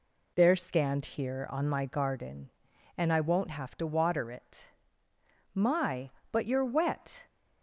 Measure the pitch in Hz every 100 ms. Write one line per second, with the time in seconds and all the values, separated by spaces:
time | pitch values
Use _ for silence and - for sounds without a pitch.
0 | _ _ _ - 175 185 - 165 143 143
1 | - - 127 131 135 135 147 139 135 147
2 | 139 131 127 139 135 _ _ _ - -
3 | 165 160 156 175 180 147 131 - 165 156
4 | 165 160 117 123 _ - - _ _ _
5 | _ _ _ _ _ 190 220 330 226 127
6 | 135 - _ 226 208 262 262 269 339 -
7 | - - - _ _ _